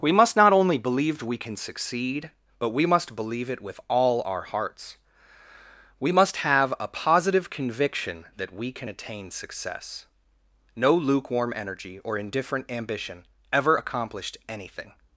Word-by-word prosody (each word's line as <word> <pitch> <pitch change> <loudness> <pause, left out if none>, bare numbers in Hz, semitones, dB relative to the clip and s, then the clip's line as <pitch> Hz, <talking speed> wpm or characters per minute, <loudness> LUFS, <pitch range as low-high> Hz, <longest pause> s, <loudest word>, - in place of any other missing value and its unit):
We 150 0 +3
must 225 +5 +7
not 210 -1 +10
only 185 -6 +5
believe 135 +6 -1
we 120 +1 -4
can 110 -2 -9
succeed, 130 +9 -4 0.3
but 120 - -1
we 145 +8 +2
must 175 -9 +2
believe 120 +4 -5
it 125 - -6
with - - -12
all 125 -1 +3
our 95 -2 -4
hearts. - - -6 1.0
We - - +1
must 190 +1 +5
have 135 -3 +4
a - - -5
positive 180 +3 +2
conviction 125 - -3
that 95 - -7
we 115 +7 -7
can 130 -2 -10
attain 100 -1 -11
success. - - -7 0.7
No - - +5
lukewarm 135 -6 +1
energy 95 -2 -9
or 110 0 -4
indifferent 130 +5 -4
ambition 105 -6 -7 0.3
ever - - +5
accomplished - - -4
anything. 105 -5 -11
125 Hz, 145 wpm, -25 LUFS, 110-150 Hz, 1.0 s, not